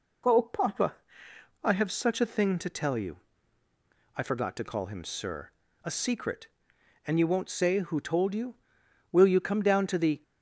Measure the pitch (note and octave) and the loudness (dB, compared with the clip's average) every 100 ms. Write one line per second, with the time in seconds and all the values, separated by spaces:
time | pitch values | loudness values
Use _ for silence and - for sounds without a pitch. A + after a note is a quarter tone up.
0 | _ _ B3 A#3 A#3 - G3+ - E3 - | _ _ 4 4 2 -2 -2 0 -2 -2
1 | _ - - - - _ - G3 G#3 - | _ -20 -20 -20 -20 _ 0 0 0 0
2 | A#3 A3+ A#3+ - G3 F3+ F3 - D3+ A#2+ | -2 0 -2 2 0 0 -4 -4 -2 -2
3 | F#2+ - _ _ _ _ _ _ _ _ | -4 -8 _ _ _ _ _ _ _ _
4 | _ - B2 A#2+ G2+ - A2 G#2+ F#2 G2+ | _ -10 -4 -4 -4 -6 -6 -6 -6 -8
5 | E2 - F#2+ D#2 - _ _ _ E3+ - | -10 -8 -8 -8 -12 _ _ _ -10 -6
6 | - A#3 - - - _ _ _ _ _ | -4 -4 -4 -8 -14 _ _ _ _ _
7 | - E3 E3 F#3 - - F3+ G3 F3 D3+ | -2 2 2 0 -4 -2 0 0 -2 -4
8 | - E3 F#3+ G#3 B3 - _ _ _ _ | -2 0 0 -2 -8 -12 _ _ _ _
9 | _ E3+ F#3+ F#3 - G#3 G3+ G3 G3 F3 | _ 6 6 6 2 0 2 2 0 0
10 | E3 D3+ _ _ | 0 -2 _ _